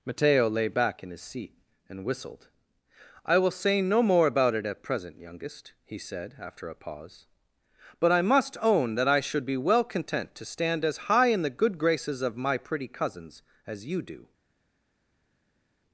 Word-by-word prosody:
Matteo 130 -2 +3
lay 110 0 -1
back 120 -1 -1
in 90 - -12
his 85 - -14
seat - - -11 0.3
and 95 0 -13
whistled. - - -8 0.7
"I 170 - +4
will 185 0 +3
say 195 +2 +1
no 205 +5 +3
more 185 -7 +5
about 130 -4 +2
it 110 -1 -3
at 100 -2 -6
present, 90 -4 -6
Youngest," 85 0 -14
he - - -12
said, - - -10
after - - -12
a - - -11
pause; - - -15 0.7
"but 170 +1 +4
I 175 0 +4
must 270 +5 +2
own 170 - +3
that 125 +3 0
I 140 +1 +5
should 140 0 -4
be 135 +1 -2
well 210 - +3
content 195 -8 -5
to - - -13
stand 165 -1 -3
as 155 -2 -2
high 250 +4 +6
in 215 -7 +1
the 145 - -2
good 200 - 0
graces 150 -4 -1
of 125 -4 -2
my 130 +2 -1
pretty 135 0 -7
cousins 80 -8 -8 0.2
as 105 -1 -10
you 175 +4 -4
do." - - -16
150 Hz, 180 wpm, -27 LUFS, 120-185 Hz, 0.7 s, high